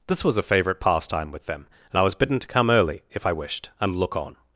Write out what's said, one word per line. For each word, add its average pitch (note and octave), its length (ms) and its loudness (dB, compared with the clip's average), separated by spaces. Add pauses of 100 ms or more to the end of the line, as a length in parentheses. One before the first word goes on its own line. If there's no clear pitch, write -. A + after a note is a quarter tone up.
This F#3 160 -2
was C3 140 2
a G2 60 0
favorite F#2+ 360 0
pastime E2 520 0
with D2+ 140 -14
them, D2 220 -10 (240)
and F#2 80 0
I F#2 40 4
was F#2+ 140 2
bidden C3+ 240 0
to - 80 -8
come A#2+ 220 2
early, G2 420 2
if - 140 -8
I F2+ 60 2
wished, - 380 -8 (120)
and G2 140 0
look F#2 200 -2
on. D2 220 -6 (200)